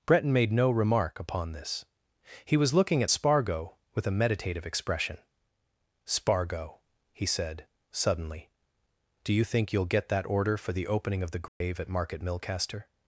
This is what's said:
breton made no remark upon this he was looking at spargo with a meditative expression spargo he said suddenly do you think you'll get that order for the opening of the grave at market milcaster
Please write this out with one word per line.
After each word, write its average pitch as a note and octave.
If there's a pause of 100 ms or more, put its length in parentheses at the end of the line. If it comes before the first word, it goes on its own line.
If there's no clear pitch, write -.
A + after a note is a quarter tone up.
breton C#3+
made A#2
no B2
remark A2
upon E2+
this - (600)
he D3+
was C#3+
looking E3
at -
spargo G2+ (180)
with G#2
a G2+
meditative G2
expression E2 (880)
spargo E2+ (320)
he -
said D#2+ (240)
suddenly D#2+ (760)
do G#2+
you G#2+
think A2+
you'll F#2+
get -
that G2
order G2+
for -
the F2+
opening G2+
of E2
the F2
grave F2+
at E2+
market F2
milcaster F2+ (200)